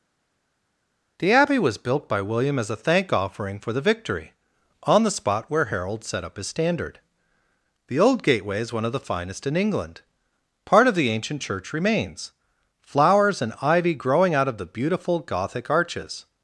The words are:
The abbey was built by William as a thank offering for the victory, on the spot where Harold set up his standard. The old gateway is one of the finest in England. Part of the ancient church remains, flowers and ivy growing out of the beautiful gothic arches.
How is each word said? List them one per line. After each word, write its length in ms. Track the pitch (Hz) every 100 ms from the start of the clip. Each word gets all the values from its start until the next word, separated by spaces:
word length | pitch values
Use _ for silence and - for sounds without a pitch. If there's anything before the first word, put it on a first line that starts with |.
| _ _ _ _ _ _ _ _ _ _ _ _
The 140 | 170
abbey 260 | 247 285 269
was 200 | 156 104
built 280 | 120 143 -
by 140 | 104
William 380 | 98 113 139 139
as 100 | 107
a 80 | 110
thank 340 | - 175 190
offering 480 | 104 95 - 98 101
for 160 | -
the 80 | 117
victory, 520 | 165 226 - 90 82 _ _ _ _ _
on 220 | - 190
the 80 | 226
spot 320 | - - 104 -
where 180 | 151 123
Harold 360 | 104 90 110
set 220 | - 98
up 120 | 85 -
his 120 | 95
standard. 500 | - 165 170 78 - _ _ _ _ _ _ _ _ _
The 140 | 127
old 220 | 226 240
gateway 360 | - 117 101 101
is 140 | 113
one 120 | 113
of 80 | 113
the 80 | 127
finest 460 | - 90 87 95 139
in 80 |
England. 460 | 160 214 151 82 82 _ _ _ _ _ _
Part 240 | - 196 254
of 80 | 185
the 140 | 127
ancient 300 | 110 - 147
church 320 | - 95 -
remains, 600 | 156 196 214 90 - - _ _ _ _ _
flowers 580 | _ 143 156 202 202 190
and 120 | 113 -
ivy 340 | 139 170 175
growing 400 | 143 127 147 185
out 140 | 147 135
of 80 | 107
the 100 | 85
beautiful 540 | - 147 180 - 170
gothic 500 | - 90 98 123 -
arches. 540 | 156 165 98 92 - _ _